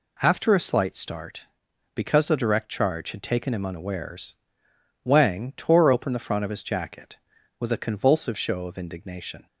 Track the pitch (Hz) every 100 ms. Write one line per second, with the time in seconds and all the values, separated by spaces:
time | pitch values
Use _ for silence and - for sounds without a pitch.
0 | _ _ 143 185 - 196 - 113 95 -
1 | - 80 82 - _ _ _ _ _ -
2 | - 151 151 147 117 107 - - 101 82
3 | - 101 - 120 135 110 98 87 92 95
4 | 78 90 - - _ _ _ _ _ _
5 | 123 147 120 90 123 - - 170 156 123
6 | - 123 - 104 101 104 - 98 80 -
7 | - - _ _ _ _ 117 117 - 104
8 | 135 151 - 107 - 90 90 92 87 85
9 | 92 90 - 78 _ _